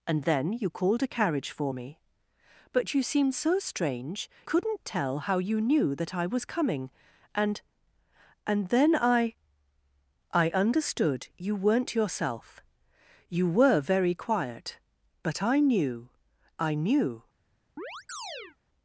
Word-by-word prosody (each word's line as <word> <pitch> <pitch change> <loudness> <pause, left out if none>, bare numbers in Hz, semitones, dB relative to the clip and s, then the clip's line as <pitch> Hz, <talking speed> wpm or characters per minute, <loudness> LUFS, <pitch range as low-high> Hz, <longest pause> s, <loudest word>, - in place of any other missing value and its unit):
And 155 -3 0
then 155 +4 +1
you 225 -5 -2
called 195 +9 +1
a - - +1
carriage 170 - 0
for 140 -3 -3
me; 130 +5 -11 0.7
but - - 0
you 275 - +3
seemed 275 +1 +2
so 325 +9 +2
strange 155 - -4
couldn't 405 +5 -1
tell 135 0 -2
how 185 +4 0
you 215 +4 -1
knew 230 - +3
that 170 +3 -5
I 175 -1 -1
was 245 +3 -2
coming, 145 - -2 0.4
and 210 0 0 0.9
and 205 -3 0
then 285 +7 +6
I 240 -4 +3 1.0
I 170 -1 +3
understood 190 - +1
you 205 +4 -3
weren't 220 +5 +2
yourself. 165 - -2 0.7
You 175 0 +1
were 250 - +6
very 180 +4 +2
quiet, 170 - -4 0.5
but 160 +3 -3
I 245 +7 +3
knew, 145 - +2 0.5
I 155 -2 0
knew! 150 - +1
190 Hz, 125 wpm, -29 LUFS, 155-245 Hz, 1.0 s, then